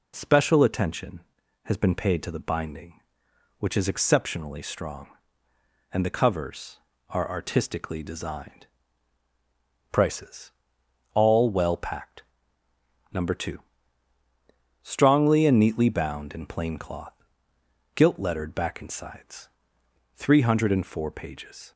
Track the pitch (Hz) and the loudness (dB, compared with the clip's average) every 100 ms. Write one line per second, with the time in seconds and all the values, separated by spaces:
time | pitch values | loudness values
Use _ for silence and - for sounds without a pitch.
0 | _ - - 147 - 151 123 - 87 - | _ -18 4 4 6 4 4 2 -4 -4
1 | - 85 _ _ _ _ - 101 98 87 | -12 -16 _ _ _ _ -4 0 2 2
2 | 101 85 78 80 - 82 78 73 85 _ | 0 0 -2 -8 -4 -4 -4 -10 -16 _
3 | _ _ _ _ _ _ 101 107 95 - | _ _ _ _ _ _ -2 0 -2 -2
4 | - 139 - 87 76 71 - - 80 71 | 2 2 0 -10 -10 -10 -12 -10 -10 -10
5 | 67 _ _ _ _ _ _ _ _ 92 | -16 _ _ _ _ _ _ _ _ -4
6 | 90 - 123 87 69 - - - _ _ | -4 2 2 2 -10 -12 -18 -20 _ _
7 | _ - 90 90 - 131 - 85 - 80 | _ -4 -4 -6 -2 -2 -2 -8 -8 -10
8 | 78 82 85 76 - _ - _ _ _ | -8 -8 -8 -10 -12 _ -20 _ _ _
9 | _ _ _ _ _ _ _ _ _ - | _ _ _ _ _ _ _ _ _ 2
10 | 90 - - - - _ _ _ _ _ | 2 0 -14 -20 -20 _ _ _ _ _
11 | _ 107 110 110 120 95 87 87 - 71 | _ 2 4 4 2 0 -2 -2 -6 -10
12 | - - _ _ _ _ _ _ _ _ | -12 -20 _ _ _ _ _ _ _ _
13 | _ 95 85 90 - - _ _ _ _ | _ -4 -2 -4 -6 -10 _ _ _ _
14 | _ _ _ _ _ _ _ _ - - | _ _ _ _ _ _ _ _ -14 4
15 | 135 147 151 156 156 120 110 110 120 101 | 6 6 6 6 6 6 4 4 2 2
16 | 78 73 73 - 80 - 82 80 - 80 | -4 -6 -10 -12 -10 -6 -6 -8 -10 -14
17 | 80 _ _ _ _ _ _ _ _ - | -14 _ _ _ _ _ _ _ _ 2
18 | 160 175 92 80 78 78 85 - 80 - | 2 4 -4 -4 -6 -4 -6 -6 -14 -12
19 | 80 - _ - - _ _ _ _ _ | -14 -16 _ -20 -20 _ _ _ _ _
20 | _ _ - 147 117 113 107 98 - 82 | _ _ 4 4 6 2 2 2 0 -6
21 | 78 - 71 69 - - - | -8 -8 -14 -14 -18 -20 -20